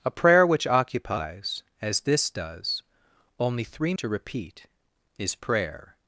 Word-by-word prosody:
A - - -1
prayer 175 +1 +8
which 160 -3 +2
occupies, 110 -8 -1 0.2
as 105 -1 0
this 145 +1 +3
does, 85 0 -5 0.6
only 120 -1 -1
three 155 +9 -3
to 120 - -4
repeat, 105 -2 -8 0.5
is - - -2
prayer. - - -3
125 Hz, 130 wpm, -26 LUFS, 100-150 Hz, 0.6 s, prayer